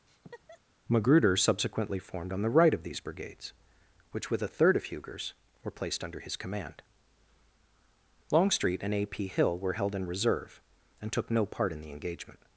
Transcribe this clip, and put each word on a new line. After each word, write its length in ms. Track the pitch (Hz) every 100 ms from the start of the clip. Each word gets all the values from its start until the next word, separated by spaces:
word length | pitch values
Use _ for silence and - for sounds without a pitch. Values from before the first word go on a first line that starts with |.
| _ _ - - - - _ _ -
Magruder 460 | 117 113 156 107 92
subsequently 640 | - 98 - - 104 92
formed 320 | - 90 90
on 100 | 95
the 80 | 110
right 240 | 139 170
of 100 | 98
these 180 | 82 71
brigades, 500 | - 78 73 - - _ _ _ _ _ _
which, 180 | 110 -
with 120 | 110
a 60 | 104
third 300 | - 170 151
of 80 | -
Huger's, 480 | 76 - 92 - - _ _
were 100 | 107
placed 300 | - 87 -
under 200 | 90 85
his 160 | 78 -
command. 440 | 90 101 78 - _ _ _ _ _ _ _ _ _ _ _ _ _ _ _
Longstreet 500 | 151 196 - 98 90
and 120 | 101
A 100 | 104
P 240 | 101 - 98
Hill 300 | - 120 87
were 160 | 95
held 200 | 92 101
in 120 | 101 90
reserve, 560 | 95 113 82 - - _ _ _ _
and 100 | 110
took 180 | 120 -
no 160 | 117 104
part 280 | - 101
in 80 | 78
the 100 | 78
engagement. 480 | 73 87 85 - - _